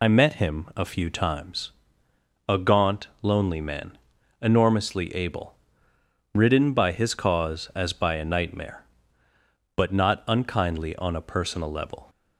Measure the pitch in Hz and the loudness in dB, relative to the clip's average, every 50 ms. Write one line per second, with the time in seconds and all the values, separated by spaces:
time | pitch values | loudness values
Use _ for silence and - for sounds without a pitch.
0 | 113 110 110 117 139 151 - - 98 80 76 80 82 - - - 90 - - 95 | 4 6 6 6 4 4 2 0 -2 -2 -2 -4 -8 -8 -6 -6 -6 -4 -4 -4
1 | 85 82 - - 95 85 76 73 73 92 90 - - - _ _ _ _ _ _ | -4 -4 -2 -2 -2 -2 -2 -4 -10 -12 -12 -12 -12 -12 _ _ _ _ _ _
2 | _ _ _ _ _ _ _ _ _ - 101 95 92 98 104 101 101 98 101 104 | _ _ _ _ _ _ _ _ _ -2 -2 0 4 4 4 4 4 2 0 -4
3 | - - _ _ - 101 104 104 101 95 82 80 76 76 73 71 - - - _ | -10 -20 _ _ -2 0 2 2 2 0 -2 -4 -6 -6 -8 -8 -10 -14 -18 _
4 | _ _ _ _ _ _ _ _ - 113 113 117 113 113 113 107 101 - - 95 | _ _ _ _ _ _ _ _ 0 4 4 6 6 4 4 2 -2 -4 -4 -4
5 | 87 85 - 90 90 85 73 - - - _ _ _ _ _ _ _ _ _ _ | -4 -4 -4 -6 -6 -6 -6 -10 -12 -14 _ _ _ _ _ _ _ _ _ _
6 | _ _ _ _ _ _ _ 104 107 120 131 135 143 147 131 123 101 90 85 - | _ _ _ _ _ _ _ 4 6 6 6 6 4 4 2 2 2 2 0 -2
7 | 113 117 - - - 101 87 85 82 80 78 80 - - _ 95 92 85 - - | -2 -2 -2 -2 0 2 2 2 0 -2 -4 -8 -10 -10 _ -4 -4 -4 -2 -2
8 | - 82 82 78 78 80 85 87 85 80 - - 78 - - - _ _ _ _ | -2 -2 -2 -2 -4 -2 -2 -2 -2 -4 -6 -12 -12 -12 -14 -18 _ _ _ _
9 | _ _ _ _ _ _ _ _ _ _ _ _ _ _ _ - 95 90 95 98 | _ _ _ _ _ _ _ _ _ _ _ _ _ _ _ -2 0 0 2 2
10 | 92 98 101 - - - 113 120 127 - - 110 92 87 82 80 80 80 78 - | 2 2 2 0 -2 0 0 0 0 0 0 0 0 0 -2 -4 -6 -8 -8 -4
11 | 92 90 85 80 - - - 92 87 - - 90 80 78 76 76 - - - - | -4 -4 -4 -4 -8 -4 -4 -4 -4 -2 -4 -6 -6 -6 -6 -8 -8 -10 -12 -16
12 | - _ _ _ _ _ _ | -18 _ _ _ _ _ _